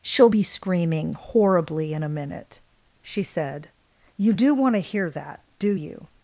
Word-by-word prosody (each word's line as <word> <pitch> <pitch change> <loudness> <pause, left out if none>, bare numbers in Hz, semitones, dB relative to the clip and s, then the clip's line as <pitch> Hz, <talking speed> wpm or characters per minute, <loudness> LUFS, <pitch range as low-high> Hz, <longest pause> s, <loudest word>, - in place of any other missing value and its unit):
"She'll 245 -3 +7
be 215 -3 +4
screaming 170 -4 -1
horribly 165 -8 +1
in 155 0 -4
a 150 - -4
minute," 145 -2 -9 0.4
she 200 - -4
said. 155 -4 -6 0.5
"You 220 +2 +3
do 255 +8 +4
want 265 -4 +3
to 205 - +1
hear 195 0 -3
that, - - -12 0.2
do 205 0 +1
you?" 165 -2 -8
185 Hz, 165 wpm, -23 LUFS, 155-210 Hz, 0.5 s, She'll